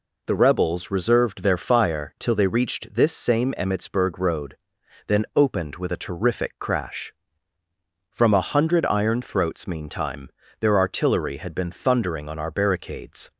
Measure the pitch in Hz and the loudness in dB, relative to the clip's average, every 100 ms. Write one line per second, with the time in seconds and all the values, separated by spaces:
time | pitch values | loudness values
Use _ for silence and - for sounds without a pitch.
0 | _ _ - 95 127 113 85 90 - 95 | _ _ -4 4 4 4 0 0 -2 -2
1 | 87 120 120 - 95 92 - 120 95 78 | 4 4 2 0 0 0 2 2 2 0
2 | 73 _ - 104 95 113 123 - - 104 | -6 _ -2 2 2 2 -2 -6 -6 0
3 | 151 - - 113 127 - 95 95 - 98 | 0 2 0 2 0 -2 -2 -2 -2 -2
4 | 92 85 90 80 69 - _ _ _ - | -2 0 -2 -2 -6 -14 _ _ _ -20
5 | - 104 107 - 143 95 78 87 90 87 | 0 0 2 2 2 2 -6 -6 -6 -4
6 | - 87 120 - - _ - 85 65 - | -6 0 0 0 -6 _ -4 -2 -4 -10
7 | - _ _ _ _ _ _ _ _ _ | -12 _ _ _ _ _ _ _ _ _
8 | _ - 117 101 - 143 160 170 151 104 | _ 2 4 4 2 0 2 2 2 0
9 | 107 117 - 98 85 - - 82 76 87 | 2 -2 -2 0 0 -2 -6 -6 -6 -6
10 | 73 69 69 _ _ _ 110 101 95 - | -6 -6 -14 _ _ _ 2 2 2 0
11 | 147 101 76 71 92 80 87 - 131 127 | 0 0 -2 -6 -6 -4 -6 -2 0 2
12 | 92 78 76 78 78 98 101 90 - 69 | 0 -4 -6 -6 -4 0 0 0 -4 -10
13 | 60 - - | -8 -8 -8